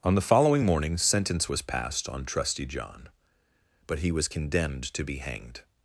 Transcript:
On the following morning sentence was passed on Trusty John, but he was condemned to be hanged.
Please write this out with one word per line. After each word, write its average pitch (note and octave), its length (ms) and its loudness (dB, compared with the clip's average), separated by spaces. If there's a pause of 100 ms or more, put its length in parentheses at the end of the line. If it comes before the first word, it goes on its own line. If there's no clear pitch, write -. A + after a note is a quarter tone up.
On F#2 120 4
the F#2+ 60 4
following C#3+ 440 6
morning D#2+ 320 2
sentence F#2 540 0
was - 120 -2
passed - 480 -6
on C2 160 -8
Trusty C#2 400 -4
John, A#1 440 -10 (800)
but D#2+ 100 -2
he F2 140 2
was D#2+ 160 0
condemned D2+ 680 -2
to C#2 140 -6
be C#2 120 -8
hanged. A#1 440 -10 (220)